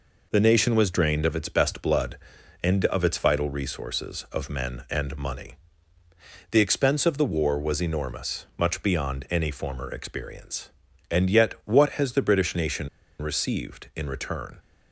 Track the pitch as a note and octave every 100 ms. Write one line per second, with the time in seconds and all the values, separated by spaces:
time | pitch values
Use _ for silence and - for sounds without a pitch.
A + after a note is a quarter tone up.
0 | _ _ _ G#2 A2 A2+ - A2+ G2+ -
1 | D#2 D2+ D#2 D#2 - - D2+ - D#2+ D2
2 | B1+ - - - - - F2+ G2 - F#2+
3 | F2 - D2+ D2 D2 C#2+ C2+ - A#1+ -
4 | G1+ - - - C#2+ C#2+ B1+ B1 - D2
5 | C#2+ C#2 C#2 B1+ - - _ _ _ _
6 | _ _ - - - A2+ G#2 - C3+ C#3+
7 | E3+ C#3+ C3+ D#2 D2 D2 D2+ D2 E2+ D#2
8 | C2+ A#1+ - - - - E2+ - G#2 E2+
9 | C#2 C2+ - F2 E2 D2 C#2+ C2 C2 B1
10 | - B1+ A1 G1+ - - - _ _ _
11 | _ F2+ F#2 G#2+ A2 - - A#2+ D3 -
12 | C3+ C3 G#2 G2 F2 F2 D#2 - C#2+ _
13 | _ - D#2 - - G2 G#1+ - - -
14 | D2 C2+ - D#2 A1+ - _ _ _